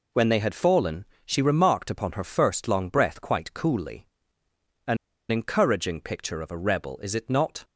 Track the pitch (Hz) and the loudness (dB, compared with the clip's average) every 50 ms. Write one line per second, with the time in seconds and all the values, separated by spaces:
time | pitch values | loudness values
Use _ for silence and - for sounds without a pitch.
0 | _ _ _ 123 117 113 113 107 104 107 - - - 180 185 175 104 82 80 87 | _ _ _ 2 4 4 4 2 2 -2 -2 2 4 4 4 6 2 2 -4 -4
1 | 104 _ _ _ _ - - - 135 143 143 156 180 185 123 - - - 101 - | -10 _ _ _ _ -4 -2 2 2 2 4 6 4 4 4 2 -2 -8 -4 -4
2 | 107 92 - - - - - - 151 107 92 - - - 101 95 92 90 - 139 | -4 -4 -4 -6 -8 -4 2 2 2 2 2 -2 -2 0 0 0 0 0 2 2
3 | 120 78 - - - - 120 85 82 - _ - - 165 139 101 78 64 55 - | 2 2 -2 -10 -4 -2 -2 -2 -2 -8 _ -2 -2 0 0 0 -4 -6 -12 -14
4 | - _ _ _ _ _ _ _ _ _ _ _ _ _ _ _ _ - 117 113 | -18 _ _ _ _ _ _ _ _ _ _ _ _ _ _ _ _ -4 -4 -4
5 | _ _ _ _ _ - 113 113 110 - - 214 208 143 107 90 - 92 85 78 | _ _ _ _ _ -2 -2 -2 -2 -2 2 2 4 4 2 0 -2 -6 -6 -6
6 | _ - 90 - - - 87 80 80 - 85 85 90 104 98 85 - 69 65 - | _ -8 -10 -8 -6 -8 -6 -8 -8 -8 -8 -4 0 0 0 0 -2 -8 -10 -8
7 | - 98 101 113 - - 127 135 156 - _ - - _ _ | -8 -6 -6 -6 -4 0 0 0 0 -2 _ -16 -20 _ _